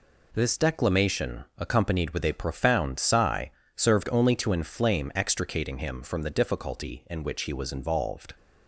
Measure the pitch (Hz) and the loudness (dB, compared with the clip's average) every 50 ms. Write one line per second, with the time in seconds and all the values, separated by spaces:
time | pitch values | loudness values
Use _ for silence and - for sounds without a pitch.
0 | _ _ _ _ _ _ - 110 120 120 - - 156 160 160 - 127 104 92 95 | _ _ _ _ _ _ -2 0 0 0 2 2 2 2 2 2 2 4 4 4
1 | 101 95 - - 73 62 60 57 - _ _ - 87 - - 117 101 - 92 90 | 4 2 0 -2 -4 -4 -6 -10 -12 _ _ -10 -4 2 2 2 4 4 2 2
2 | 85 76 78 87 80 78 73 - - 85 - - - 127 123 101 78 67 65 - | 0 0 -2 0 0 0 -2 0 -4 -4 -2 2 2 2 4 2 0 -2 -2 -2
3 | - - 113 117 113 76 55 50 62 - _ _ _ _ _ - - 117 110 101 | 0 2 4 4 4 2 0 -2 -6 -10 _ _ _ _ _ 0 2 4 4 4
4 | - - - 120 123 127 120 - - 113 92 85 80 - - - 120 113 - 78 | 2 2 2 4 4 4 4 2 2 0 0 0 -2 -4 -2 0 2 2 2 2
5 | 67 71 - 98 95 - - - 92 - - 82 73 - 67 65 78 71 64 64 | -2 -2 -2 -2 0 0 0 -2 -2 -4 -2 -4 -4 -4 -4 -6 -6 -6 -6 -8
6 | 64 - - 82 76 78 73 - 120 - - - - - 69 - 76 64 60 - | -8 -6 -4 -4 -4 -2 0 0 0 0 0 -4 -2 -6 -6 -6 -6 -8 -8 -12
7 | _ - 85 82 73 69 65 - - - 73 65 67 64 71 67 65 80 80 78 | _ -8 -8 -4 -4 -4 -4 -4 -6 -6 -4 -4 -4 -6 -6 -6 -2 -2 -2 -2
8 | 60 53 50 - - - - _ _ _ _ _ _ | -2 -4 -6 -10 -14 -18 -18 _ _ _ _ _ _